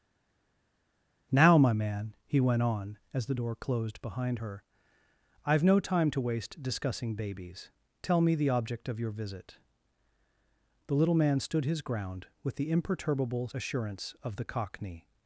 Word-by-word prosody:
Now 160 +5 +9
my 130 -4 +7
man," 105 0 -3
he 140 - +2
went 120 -2 +3
on, 105 -3 -2 0.2
as 130 -4 -3
the 135 - -1
door 120 -2 -3
closed 115 -3 -4
behind 125 -1 -4
her, 105 -3 -9 0.8
"I've 150 +2 +3
no 195 +2 +7
time 175 -5 +2
to 135 - -1
waste 120 - -4
discussing 125 -3 -3
babies. 95 -4 -9 0.3
Tell 175 -2 +2
me 165 -1 +4
the 150 -2 +2
object 120 -1 -2
of 120 -2 -4
your 115 -1 -3
visit." 105 -4 -10 1.3
The - - -1
little 160 +4 +4
man 145 -4 +4
stood 155 +2 -1
his 155 +2 -1
ground 95 -8 -6 0.2
with 140 - -3
the 140 +3 -3
imperturbable 140 - -1
assurance 110 -7 -5
of 120 -5 -7
the 120 - -5
Cockney. 100 -8 -8
125 Hz, 155 wpm, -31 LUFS, 110-145 Hz, 1.3 s, Now